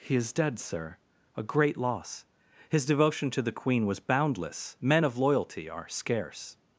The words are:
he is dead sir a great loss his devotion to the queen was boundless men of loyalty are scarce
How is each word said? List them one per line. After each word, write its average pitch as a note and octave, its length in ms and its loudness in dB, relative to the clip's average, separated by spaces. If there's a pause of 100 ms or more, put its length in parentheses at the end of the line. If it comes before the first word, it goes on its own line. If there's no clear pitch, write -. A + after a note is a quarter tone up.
he C#3 120 0
is A#2 180 0
dead D3 260 0
sir E2 380 -8 (380)
a A#2 80 -6
great D3 340 0
loss B2 480 -4 (440)
his D3 160 2
devotion D3 460 4
to C3+ 100 0
the A2+ 100 0
queen B2 340 2
was G2 140 0
boundless B2+ 800 -2
men D#3 240 4
of B2 140 0
loyalty B2 500 0
are E2 200 -10
scarce - 680 -6 (220)